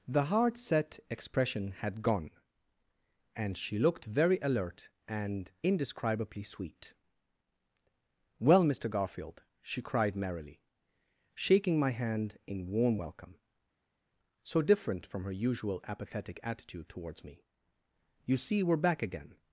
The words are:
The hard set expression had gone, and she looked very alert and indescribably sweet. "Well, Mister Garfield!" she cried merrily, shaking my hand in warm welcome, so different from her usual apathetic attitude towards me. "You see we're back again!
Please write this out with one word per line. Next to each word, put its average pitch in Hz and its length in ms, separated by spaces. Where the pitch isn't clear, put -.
The 143 180
hard 226 320
set - 420
expression 110 680
had 107 200
gone, 101 300
and 101 200
she - 220
looked 160 280
very 151 360
alert 113 480
and 101 440
indescribably 117 800
sweet. - 540
"Well, 165 240
Mister 139 260
Garfield!" 98 540
she - 220
cried 107 320
merrily, 87 440
shaking 185 440
my 135 120
hand 110 560
in 92 240
warm 117 260
welcome, 90 440
so - 180
different 147 440
from 92 180
her 95 80
usual 104 540
apathetic 104 580
attitude - 460
towards 85 340
me. 73 220
"You 131 100
see 202 280
we're 170 180
back 170 200
again! 87 360